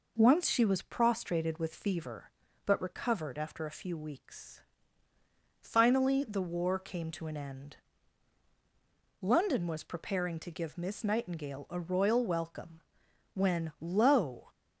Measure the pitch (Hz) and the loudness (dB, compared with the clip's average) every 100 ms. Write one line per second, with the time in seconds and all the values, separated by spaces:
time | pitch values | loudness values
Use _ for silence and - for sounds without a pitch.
0 | _ 226 226 339 - - 220 190 - - | _ 6 6 6 2 2 2 2 -2 0
1 | 233 - - 170 160 160 160 - 202 175 | 2 2 -2 -2 0 -2 -6 -2 -2 -2
2 | 135 110 - _ _ _ - 196 180 - | -4 -12 -14 _ _ _ 0 0 0 -4
3 | - 208 151 127 151 - 156 - 185 160 | 0 0 -2 -4 -6 -4 -8 -6 -6 -4
4 | 151 139 - - - - _ _ _ _ | -6 -10 -14 -18 -18 -20 _ _ _ _
5 | _ _ _ _ _ _ - 226 233 262 | _ _ _ _ _ _ 0 4 6 6
6 | 262 269 262 202 180 175 180 185 - 175 | 4 2 0 -2 -2 0 0 0 -4 -6
7 | 165 - 156 151 139 135 143 - _ _ | -6 -6 -6 -6 -8 -10 -14 -18 _ _
8 | _ _ _ _ _ _ _ _ _ _ | _ _ _ _ _ _ _ _ _ _
9 | _ _ 190 269 403 247 170 160 - 165 | _ _ 2 2 2 -2 -2 -6 -8 -10
10 | - 190 180 165 - 160 160 - 175 214 | -4 -2 -2 -4 -8 -6 -6 -4 -6 -4
11 | 208 220 202 165 143 139 - 180 170 185 | -2 -2 -2 -6 -6 -8 -8 -8 -2 2
12 | 202 240 233 165 165 - 160 160 _ _ | 4 2 2 -2 -2 -10 -14 -18 _ _
13 | _ _ _ - 190 170 160 - 170 190 | _ _ _ 0 2 2 -2 -6 -2 4
14 | 240 277 147 120 - _ _ _ | 6 6 2 -8 -16 _ _ _